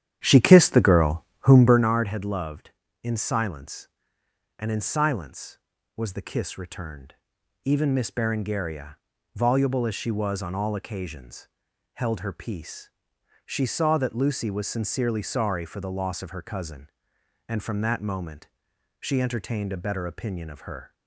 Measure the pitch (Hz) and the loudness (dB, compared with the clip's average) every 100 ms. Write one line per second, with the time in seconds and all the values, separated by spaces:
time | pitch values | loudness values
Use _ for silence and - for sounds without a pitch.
0 | _ _ - 131 - 180 - 127 101 87 | _ _ 6 6 12 10 10 4 6 6
1 | 76 82 _ _ - 131 123 120 117 117 | 4 0 _ _ 8 10 10 6 4 0
2 | 104 107 101 98 80 76 - _ _ _ | -2 -4 -4 -4 -6 -10 -18 _ _ _
3 | 120 117 - 123 110 73 71 - - _ | -6 -4 -2 -2 -2 -6 -12 -16 -18 _
4 | _ _ _ _ _ - 110 110 - 156 | _ _ _ _ _ -8 -4 -4 -4 0
5 | 151 117 69 - - - _ _ _ - | 0 0 -8 -14 -18 -20 _ _ _ -8
6 | 110 95 - 131 - - 87 - 82 73 | -6 -6 -6 -6 -6 -10 -12 -10 -10 -12
7 | 65 - _ _ _ _ 135 143 147 135 | -18 -20 _ _ _ _ -2 0 2 0
8 | 117 - 113 107 104 104 85 76 73 - | -2 -2 -2 -2 -2 -4 -4 -8 -12 -18
9 | _ _ _ 101 120 135 135 127 117 104 | _ _ _ -2 0 2 0 0 -2 -4
10 | 117 104 104 98 92 95 107 104 - 101 | -4 -2 -2 -2 -4 -4 -4 -4 -6 -8
11 | 90 71 62 - - _ _ _ _ - | -8 -10 -16 -20 -20 _ _ _ _ -6
12 | 120 104 98 - - 90 78 - - _ | -4 -2 -6 -8 -8 -8 -10 -18 -20 _
13 | _ _ _ _ - - 131 - 156 156 | _ _ _ _ -12 -4 -4 0 0 2
14 | 131 117 139 135 110 98 101 117 107 - | 0 0 -2 -2 -4 -4 -4 -4 -4 -2
15 | 120 110 101 127 107 92 85 104 95 95 | -2 -2 -4 -4 -2 -2 -6 -8 -6 -4
16 | 95 90 90 92 - 104 80 71 71 _ | -4 -6 -10 -12 -8 -8 -8 -12 -18 _
17 | _ _ _ _ - 113 - 104 113 117 | _ _ _ _ -8 -6 -4 -4 -2 -2
18 | 104 95 85 76 - _ _ _ _ _ | -4 -6 -6 -12 -18 _ _ _ _ _
19 | - 135 127 120 - 113 101 92 104 95 | -4 -2 -2 -4 -4 -4 -4 -4 -4 -4
20 | 87 - 113 90 80 71 - 69 - _ | -6 -6 -6 -6 -8 -12 -12 -12 -14 _